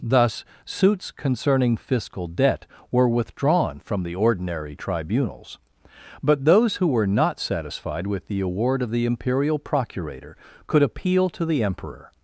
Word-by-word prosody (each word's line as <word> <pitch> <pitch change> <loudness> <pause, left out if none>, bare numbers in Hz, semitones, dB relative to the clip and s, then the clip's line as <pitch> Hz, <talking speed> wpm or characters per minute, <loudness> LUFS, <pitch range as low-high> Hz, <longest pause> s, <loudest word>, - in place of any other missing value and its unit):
Thus, 120 -1 +3 0.2
suits 195 0 +1
concerning 130 -2 +1
fiscal 105 -8 -4
debt 130 +12 +1 0.2
were 125 -1 +4
withdrawn 140 +8 +1
from 100 -4 -4
the 85 +1 -6
ordinary 90 -8 -1
tribunals; 95 - -3 0.7
but 150 -2 +3
those 205 +6 +6
who 180 - +2
were 115 -8 +2
not 100 - +2
satisfied 90 +5 -4
with 100 -3 -4
the 100 -2 -3
award 115 +8 0
of 120 -3 -3
the 120 0 0
imperial 130 +5 0
procurator 80 - -5 0.3
could 150 - +4
appeal 185 +7 +2
to 170 - -4
the 150 -8 +1
Emperor. 95 -4 -6
120 Hz, 140 wpm, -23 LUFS, 95-140 Hz, 0.7 s, those